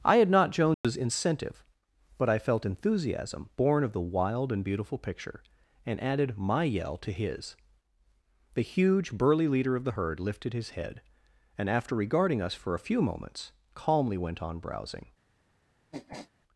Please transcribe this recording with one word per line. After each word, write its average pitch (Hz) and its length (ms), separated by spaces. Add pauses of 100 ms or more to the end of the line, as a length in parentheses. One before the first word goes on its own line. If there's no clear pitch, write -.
I 202 140
had 208 140
not 190 180
Jones's 156 480
incentive, - 640 (540)
but 127 100
I 110 120
felt 113 260
enthusiasm 127 880
born 147 280
of 113 100
the 95 80
wild 95 500
and 98 140
beautiful 101 320
picture, - 460 (420)
and 113 160
added 131 380
my 104 240
yell 95 340
to - 140
his. - 440 (1000)
The 123 80
huge, 190 480
burly 147 360
leader 131 280
of 127 100
the 123 80
herd 82 300
lifted 104 320
his 117 180
head, - 300 (560)
and 98 120
after 120 260
regarding 123 460
us 90 120
for - 200
a - 120
few 233 160
moments - 500 (220)
calmly 135 440
went 85 240
on 82 180
browsing. - 500 (1500)